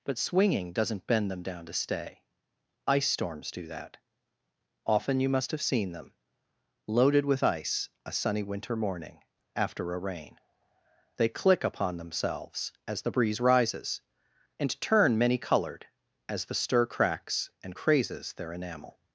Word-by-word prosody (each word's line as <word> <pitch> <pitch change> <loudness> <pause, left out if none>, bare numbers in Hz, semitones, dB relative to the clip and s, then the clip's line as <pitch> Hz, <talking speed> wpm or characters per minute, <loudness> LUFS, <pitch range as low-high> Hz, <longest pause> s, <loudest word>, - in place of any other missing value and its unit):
But 135 -3 -3
swinging 175 - +2
doesn't 110 -1 -1
bend 110 -4 +2
them 90 -2 -6
down 90 -2 -7
to 85 - -12
stay. - - -3 0.6
Ice 140 0 +4
storms 80 -3 -1
do 90 -2 -9
that. 80 -1 -10 0.9
Often 115 +5 +2
you 135 +1 +2
must 130 -1 +1
have 155 - -3
seen 105 -11 +1
them 85 - -12 0.7
Loaded 135 +6 +5
with 140 -2 +2
ice 80 -2 +1
a - - -10
sunny 105 0 0
winter 100 +3 -4
morning 95 -8 -4 0.3
After 90 0 -2
a 90 - -3
rain. 90 -5 -8 0.8
They 115 - +4
click 190 +6 +4
upon 90 -3 -1
themselves 85 -1 -4
As - - -4
the - - -1
breeze 110 -3 +2
rises, 125 -1 +3 0.6
and 135 -5 -1
turn 205 - +5
many 120 +1 +4
colored - - 0 0.4
As - - -3
the - - -6
stir 120 -1 +3
cracks - - 0
and 90 -1 -10
crazes 135 +7 +1
their 85 - -8
enamel. 85 -3 -9
110 Hz, 150 wpm, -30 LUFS, 90-130 Hz, 0.9 s, Loaded